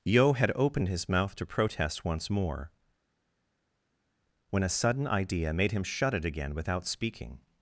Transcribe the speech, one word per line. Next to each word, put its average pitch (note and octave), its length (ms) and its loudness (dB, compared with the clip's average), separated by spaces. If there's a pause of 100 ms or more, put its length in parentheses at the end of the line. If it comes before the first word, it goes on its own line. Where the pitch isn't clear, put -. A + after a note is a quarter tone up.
Yo B2 300 6
had B2 220 2
opened C3 320 2
his F#2 200 -4
mouth F#2+ 280 2
to G#2 100 -6
protest - 580 -2
once D#2+ 280 -2
more, F2 420 -2 (1800)
when G2 120 2
a F#2 60 0
sudden C3 380 0
idea F2+ 460 0
made F#2+ 180 2
him G2 140 -2
shut - 280 -2
it E2+ 120 -2
again D2 280 -4
without F2 320 -4
speaking. C2+ 540 -8 (220)